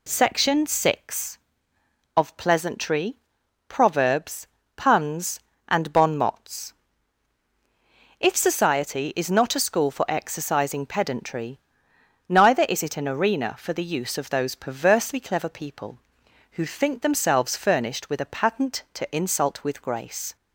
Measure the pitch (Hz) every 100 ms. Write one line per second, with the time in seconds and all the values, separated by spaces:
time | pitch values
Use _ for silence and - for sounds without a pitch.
0 | - - 254 - - 285 302 - - -
1 | - - - - _ _ _ _ _ _
2 | _ - 156 - 175 165 170 - - 151
3 | 190 - _ _ _ _ _ - 226 147
4 | 127 143 - - - _ _ - 269 208
5 | 151 156 175 - _ _ - 170 156 160
6 | 160 151 120 - - - - _ _ _
7 | _ _ _ _ _ _ _ _ _ _
8 | _ _ 359 - 370 - 185 143 147 135
9 | 147 - 170 196 233 285 - 175 143 -
10 | - 151 - - - 151 143 143 143 208
11 | 190 123 - 127 117 135 _ _ _ _
12 | _ _ - 185 208 262 311 170 156 -
13 | 143 135 196 180 117 - - 165 170 151
14 | 123 - 139 135 131 - - 135 170 220
15 | - 269 - 175 160 - 147 - 104 123
16 | _ _ _ _ _ - 165 - 190 247
17 | - - 165 135 127 - - 156 117 131
18 | - 143 139 - 226 - 269 - - -
19 | - 156 180 - 143 - 143 139 - 117
20 | 120 - - - _